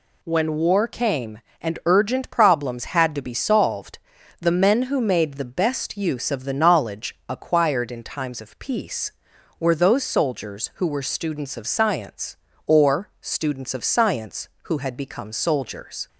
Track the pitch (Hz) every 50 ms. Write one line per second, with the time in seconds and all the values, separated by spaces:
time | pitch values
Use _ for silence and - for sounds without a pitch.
0 | _ _ _ _ _ 165 165 160 160 156 156 151 160 170 185 202 220 226 - -
1 | 240 220 170 139 120 110 107 113 _ _ _ _ - 165 160 - _ 165 180 202
2 | 214 202 247 269 254 - - - 220 196 175 147 143 131 123 123 - - - 175
3 | 165 160 147 143 127 127 120 - - - 214 214 175 117 110 101 - - - -
4 | _ _ _ _ - - - _ - 170 170 180 190 202 214 233 254 247 277 269
5 | 233 208 185 170 160 147 139 135 135 123 123 - 185 240 262 - - - - 202
6 | 202 180 135 127 - - 147 131 131 139 131 139 156 175 180 156 127 110 104 107
7 | - - - _ _ - 131 - - - - 170 170 160 143 123 120 117 123 117
8 | 113 - - 143 131 127 123 - 107 - - _ - - 262 196 101 82 - -
9 | - - _ _ _ _ _ _ _ _ _ _ 165 170 165 147 175 190 233 277
10 | - - - 202 156 131 123 - - 104 101 104 - - _ - 190 160 147 143
11 | 135 - - - 160 160 156 147 143 131 - 120 107 - - - 220 214 180 123
12 | 101 - _ - - - - _ _ _ _ _ _ - 156 156 147 139 135 170
13 | 202 _ _ _ - - - - 165 151 147 131 131 - - 123 - - - 240
14 | 226 208 151 117 110 101 - - - _ _ _ _ - 170 135 139 135 123 131
15 | 139 131 - - 104 107 107 - - 170 156 143 131 - - 80 57 - - -
16 | - _ _